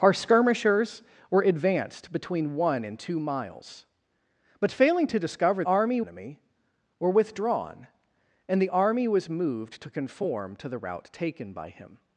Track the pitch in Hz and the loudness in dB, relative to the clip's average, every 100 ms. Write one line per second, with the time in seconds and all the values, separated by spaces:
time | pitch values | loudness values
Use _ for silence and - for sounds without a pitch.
0 | 196 - - 233 247 233 214 202 220 - | 6 4 4 4 6 4 2 2 0 -8
1 | _ - _ 185 196 160 180 175 104 - | _ -20 _ 4 4 2 2 0 -4 -10
2 | - 165 - 175 151 143 170 131 110 107 | -10 -8 -4 -4 -2 0 0 0 -4 -8
3 | - 165 151 139 101 82 - - _ _ | -6 -4 -4 -4 -6 -12 -18 -20 _ _
4 | _ _ _ _ _ _ 202 - 277 349 | _ _ _ _ _ _ -2 4 4 4
5 | 302 220 165 - 175 196 175 190 226 247 | 0 -2 -4 0 0 2 0 2 2 -2
6 | 202 170 190 147 _ _ _ _ _ _ | -4 -10 -16 -16 _ _ _ _ _ _
7 | 175 196 214 - 208 147 80 87 123 _ | 2 2 2 -2 -2 -2 -4 -12 -20 _
8 | _ _ _ _ - 190 190 180 202 240 | _ _ _ _ -2 0 2 2 2 2
9 | 240 196 175 165 170 113 110 - 131 - | 2 0 0 -2 -2 -2 -8 -12 -10 -6
10 | 135 - 131 113 95 101 139 123 95 90 | -8 -4 -4 -4 -6 -10 -10 -8 -6 -8
11 | - - 170 - 107 87 80 - 98 104 | -12 -6 -6 -6 -12 -10 -12 -16 -20 -20
12 | _ | _